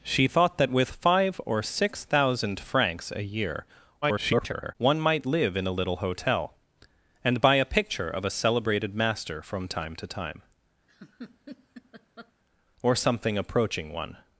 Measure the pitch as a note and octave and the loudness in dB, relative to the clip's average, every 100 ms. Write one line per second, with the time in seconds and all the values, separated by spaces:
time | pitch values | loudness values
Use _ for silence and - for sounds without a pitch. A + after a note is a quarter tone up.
0 | - - C3 E3 F3 - C3 B2+ B2+ - | -2 0 2 4 2 2 2 2 0 0
1 | F3 F#3 F#3+ - - A2 - - G#3 - | 2 4 2 -4 -4 -4 -2 -2 -2 -2
2 | - D3 C3+ B2 G#2 F#2+ - C3+ G#2+ E2 | 0 2 2 0 -4 -6 -2 0 0 -2
3 | - - G2+ G#2+ F#2+ C#2+ - - _ _ | -8 -8 -6 -4 -4 -6 -10 -20 _ _
4 | D3 G#2 - A#2+ - - - - B2 D#3 | -2 0 2 0 0 -6 -8 0 2 4
5 | D#3+ D#3+ B2+ E3 A#2 F#2+ F#2 F#2 F2+ F2+ | 2 2 0 0 0 0 -2 -2 -2 -2
6 | F#2+ F2+ - G#2 D2+ _ _ _ - _ | -4 -2 0 0 -2 _ _ _ -20 _
7 | _ _ B2+ B2 C3+ C#3 C3 - - - | _ _ 0 6 6 6 4 0 0 -6
8 | E2+ F2+ G2 - A2+ A#2+ A2 G#2 G#2 G#2+ | -4 -2 -2 0 2 2 2 0 0 0
9 | A2+ G#2+ - D#2+ - G2 F#2 - D#2+ D#2+ | 0 0 -6 -10 -6 -6 -4 -6 -6 -8
10 | - - E2 F#2+ _ _ _ _ _ _ | -10 -8 -8 -10 _ _ _ _ _ _
11 | - _ A3+ _ - C4 _ A#3+ _ A3 | -20 _ -18 _ -20 -20 _ -20 _ -20
12 | _ - - _ _ _ _ _ A#2+ B2 | _ -20 -20 _ _ _ _ _ 2 4
13 | C#3 A#2+ A2+ G#2 F2 B2 A2 - D#2 D#2+ | 2 2 0 -2 0 0 0 -2 -6 -8
14 | D2 - _ | -10 -12 _